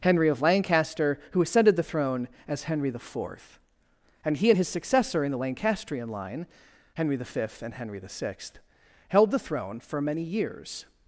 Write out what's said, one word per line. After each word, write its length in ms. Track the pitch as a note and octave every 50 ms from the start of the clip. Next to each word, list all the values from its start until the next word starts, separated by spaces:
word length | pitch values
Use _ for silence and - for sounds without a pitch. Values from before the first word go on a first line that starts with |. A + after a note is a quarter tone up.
Henry 260 | - F#3 F3+ E3+ D#3+
of 140 | D#3 C#3+ A#2+
Lancaster, 760 | C#3 E3 F#3 G3+ F#3+ - F3 D#3+ D3+ - - - D#3 C#3+ C#3+ - - -
who 100 | - F#3
ascended 340 | E3+ - - A#3 A3 G#3+ F#3
the 80 | E3+ D#3+
throne 440 | - - D#3 C#3+ C3 C3 B2+ B2 - - - -
as 160 | - D3 C3+ -
Henry 260 | - D#3+ D3+ C#3 C3+
the 100 | A#2 A#2
Fourth, 600 | - - - C3 F#2+ F2 F#2+ - - - - _ _ _ _ _ _ _ _ _ _ _ _ _ -
and 120 | D#3 D3+
he 140 | B2+ F3+ A#3
and 80 | G#3+
his 120 | F3+ F3+ -
successor 540 | - F3 - - - C4 A#3 - - D#3+
in 80 | C#3+ C#3+
the 60 | C#3
Lancastrian 720 | A#2+ B2+ C3 B2+ - - A3 G#3+ - - - D#3 B2 A#2+ A2+
line, 380 | A2 G2+ F#2+ F#2 G#2+ D3+ F3 - - - - - - _ _ _ _
Henry 220 | - E3 D3+ C#3
the 80 | A#2+ B2
Fifth 380 | - - C3+ A2+ G#2+ - -
and 120 | A2 A#2 A#2
Henry 240 | B2+ B2 A2 G#2 F#2+
the 100 | F#2+ F#2+
Sixth, 500 | - - C#3 G#2+ F#2+ - - - _ - _ _ _ _ _ _ _ _ _ _
held 220 | - G3 A3 G3+
the 80 | A#3+ C4
throne 420 | - - D#3+ B2 G2+ F#2+ G#2+ A#2+
for 200 | - - - D3
many 220 | C#3+ D3 D3+ E3
years. 640 | E3 D#3+ F#3 A3 F3+ A2 - - - - - - - _ _ _ _